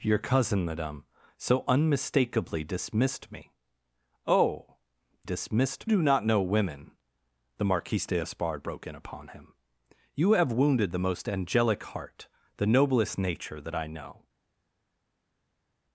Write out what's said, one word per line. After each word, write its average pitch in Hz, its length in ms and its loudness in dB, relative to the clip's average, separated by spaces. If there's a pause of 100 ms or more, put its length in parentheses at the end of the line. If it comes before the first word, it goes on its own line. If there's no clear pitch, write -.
"Your 107 140 4
cousin, 107 480 2
madame, 78 400 -6 (320)
so - 300 2
unmistakably 131 960 0
dismissed 104 680 -2
me" - 200 -16 (760)
"Oh! 143 520 0 (440)
dismissed - 680 -2
do 214 140 2
not 139 240 2
know 110 160 4
women," 92 520 -2 (680)
the 107 60 0
Marquise 98 420 0
d'Espard 82 580 -4
broke - 240 -8
in 76 80 -10
upon 73 340 -14
him. - 240 -18 (600)
"You 185 180 2
have 165 180 2
wounded 117 400 2
the 90 60 -2
most 92 300 -2
angelic 107 560 0
heart, - 460 -12 (260)
the 104 100 0
noblest 127 520 2
nature 87 420 -4
that 80 160 -8
I 78 120 -4
know. 76 360 -12 (1700)